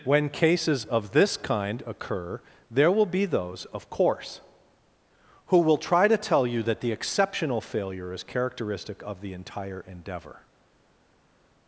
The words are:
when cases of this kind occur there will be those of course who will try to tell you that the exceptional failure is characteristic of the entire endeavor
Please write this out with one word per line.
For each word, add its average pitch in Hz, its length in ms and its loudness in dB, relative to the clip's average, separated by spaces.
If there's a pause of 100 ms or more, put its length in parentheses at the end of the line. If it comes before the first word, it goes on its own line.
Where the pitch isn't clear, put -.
when 147 240 4
cases 160 560 2
of 104 260 0
this - 260 4
kind 104 480 -2
occur 101 560 -6 (280)
there 143 220 4
will 214 140 4
be 190 200 0
those 95 400 -4
of - 240 -10
course - 520 0 (1040)
who 180 120 6
will 156 180 4
try 185 300 2
to 214 100 4
tell 147 280 2
you 120 180 0
that 110 160 0
the 120 120 -2
exceptional 139 720 -2
failure 92 520 -6
is 92 100 -10
characteristic 113 800 -4
of 98 160 -8
the 98 140 -8
entire 95 480 -8
endeavor 87 600 -12 (1300)